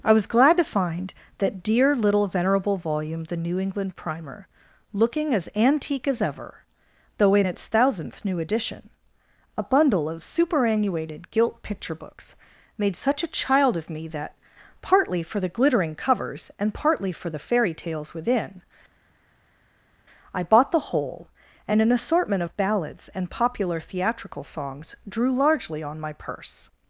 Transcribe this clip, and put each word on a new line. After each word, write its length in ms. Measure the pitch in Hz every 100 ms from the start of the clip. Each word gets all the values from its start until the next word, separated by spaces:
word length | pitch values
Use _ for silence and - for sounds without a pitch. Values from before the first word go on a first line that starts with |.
I 100 | -
was 120 | 220
glad 320 | 196 226 277 339
to 80 |
find 480 | 311 208 180 165 185 - - -
that 240 | 196 185
dear 320 | 202 226 269
little 320 | 277 214 208 202
venerable 520 | 185 180 196 196 196
volume 460 | 170 151 156 165
the 120 | 160 170
New 240 | 165 180
England 360 | 190 196 196 -
Primer, 520 | 170 160 156 - - _ _ _ _
looking 400 | 196 233 302 302
as 160 | 220 -
antique 540 | 208 240 294 - 277 -
as 140 | 240
ever, 420 | 170 151 123 - _ _ _ _ _ -
though 160 | 202
in 120 | 202
its 220 | 190 - -
thousandth 580 | 220 269 190 151 -
new 140 | 196 180
edition; 520 | 160 220 - - - _ _ _ _ _ _ -
a 60 |
bundle 440 | 196 269 311 190 151
of 140 | 165
superannuated 1080 | - - 339 311 240 220 202 170 160 156 -
gilt 320 | 220 233 -
picture 320 | - 202 - 160
books 400 | - - - - _ _ _ -
made 180 | 202 180
such 280 | 269 294
a 100 | 339
child 420 | - - 269 277 175
of 140 | 160
me 160 | 156 160
that, 300 | 156 156 _ _ - - _
partly 420 | - 392 - 180
for 160 | 165 208
the 80 | 180
glittering 480 | 220 269 240 165 156
covers 560 | - 214 127 143 - -
and 160 | 208 -
partly 360 | 302 330 196
for 180 | 175 170
the 100 | 151
fairy 340 | - 240 214
tales 400 | 160 170 156 151
within, 480 | 165 170 247 139 180 _ _ _ _ _ _ _ _ _ _ _ _ _ _ _ _ _
I 120 | 185
bought 260 | 175 220 269
the 240 | 320 -
whole, 360 | 160 143 - - _ _ _ -
and 160 | 214
an 80 | 220
assortment 540 | 247 - 339 339 196
of 160 | 170 -
ballads 500 | 196 214 147 - -
and 160 | 185 180
popular 500 | - 240 240 185 165
theatrical 640 | - 180 190 240 - -
songs 520 | 139 - 139 135 160 - 208
drew 240 | 220 247
largely 500 | 254 285 311 - 156
on 160 | 151 156
my 140 | 156
purse. 560 | 151 - - - - - _